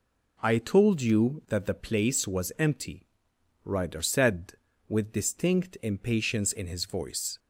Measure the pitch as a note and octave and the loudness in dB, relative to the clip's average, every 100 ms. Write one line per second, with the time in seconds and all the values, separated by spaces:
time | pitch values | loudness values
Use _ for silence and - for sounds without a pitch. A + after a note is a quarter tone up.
0 | _ _ _ _ A2+ A#2 - F#3+ G#3 E3+ | _ _ _ _ 0 2 4 6 6 4
1 | A#2+ G#2+ A#2+ D3+ _ G#2 F#2 F#2 - A2 | 4 4 4 0 _ -2 -2 -6 -2 0
2 | A2+ - - F#2 F2+ - D#3 C#3+ - - | 2 0 -2 -4 -4 -2 -2 -2 -8 -14
3 | _ _ _ _ _ _ - G2 F2 D#2 | _ _ _ _ _ _ -4 -4 -2 -4
4 | - - B2+ F2+ E2+ _ _ _ _ G#2+ | -2 2 2 2 -10 _ _ _ _ -2
5 | G#2+ A2 - - F3 F#3 F3+ - A2 G2 | -2 -4 -4 -2 0 2 -2 -8 -6 -4
6 | A#2 A2+ - A2 G2+ - F2+ F2 - G2 | 0 0 0 -2 -2 -4 -8 -6 -6 -6
7 | C2+ - - - | -6 -6 -8 -10